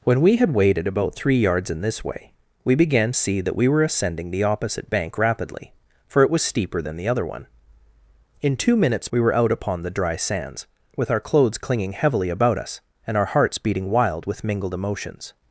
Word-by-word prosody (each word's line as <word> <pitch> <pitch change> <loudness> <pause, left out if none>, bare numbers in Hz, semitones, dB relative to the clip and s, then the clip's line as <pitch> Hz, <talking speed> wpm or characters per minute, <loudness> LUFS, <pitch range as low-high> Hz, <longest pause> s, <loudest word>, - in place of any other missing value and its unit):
When 125 +2 +3
we 195 +8 +6
had 245 - +2
waded 100 -4 +3
about 100 +1 -1
three 135 -2 +1
yards 95 -5 +1
in 80 -1 -5
this 110 +2 -3
way, - - -9 0.3
we 130 - +3
began 130 -7 +3
see 100 -5 +1
that 90 - -4
we 120 +4 +3
were 150 +3 +4
ascending 85 - -1
the 95 +3 -1
opposite 105 0 -2
bank 80 +5 -3
rapidly, 115 +1 -2 0.3
for 140 - +3
it 135 - +6
was 165 0 +2
steeper 110 -8 -1
than 75 +1 -7
the 90 +6 -7
other 120 0 0
one. - - -11 0.9
In 140 -2 0
two 240 - +3
minutes 125 - +1
we 120 - +1
were 115 - +3
out 115 -1 +3
upon 90 -4 -4
the 90 - -5
dry 90 -4 -2
sands, - - -4 0.3
with - - -2
our - - +1
clothes 130 -7 +2
clinging 100 -7 -3
heavily 105 -6 0
about 115 +5 +2
us, - - -9 0.3
and - - -2
our - - +3
hearts - - +2
beating 95 -3 -3
wild 105 -8 +1
with 100 - -6
mingled 100 -4 -4
emotions. 100 +1 -7
105 Hz, 210 wpm, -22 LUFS, 95-125 Hz, 0.9 s, we